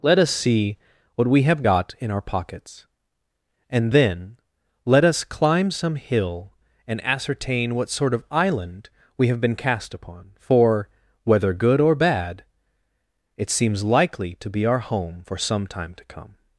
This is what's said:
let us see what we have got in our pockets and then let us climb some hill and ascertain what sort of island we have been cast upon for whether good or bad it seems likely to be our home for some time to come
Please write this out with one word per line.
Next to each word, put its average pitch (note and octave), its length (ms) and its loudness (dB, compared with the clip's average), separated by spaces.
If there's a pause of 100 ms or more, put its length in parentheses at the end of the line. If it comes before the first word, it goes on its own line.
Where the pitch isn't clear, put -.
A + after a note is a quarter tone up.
let E3 180 4
us E3 120 2
see G#2+ 460 0 (380)
what A#2+ 120 2
we C3+ 160 4
have D3 200 2
got F#2+ 380 2
in A2+ 120 -4
our G2+ 100 -2
pockets - 680 -8 (800)
and A#2 240 0
then G#2 460 2 (480)
let C3+ 180 6
us E3+ 200 2
climb E3+ 480 0
some E3 240 -4
hill F#2+ 580 -4 (320)
and A2 180 -6
ascertain B2+ 680 -4
what A#2+ 160 -4
sort C3+ 240 -2
of A2+ 160 -4
island A2+ 600 -4 (280)
we B2+ 100 2
have A#2+ 120 0
been A#2 160 0
cast - 380 -4
upon F2+ 440 -18
for A2+ 500 4 (360)
whether G#2 280 4
good A#2 280 2
or D3+ 160 4
bad G2+ 480 -2 (920)
it G#2+ 140 -6
seems G#2+ 340 0
likely A2 520 0
to - 140 -12
be G#2 160 -2
our B2 140 0
home F2 440 -6
for F#2 140 -10
some G2+ 300 -4
time F2 280 -12
to - 100 -20
come - 300 -20 (240)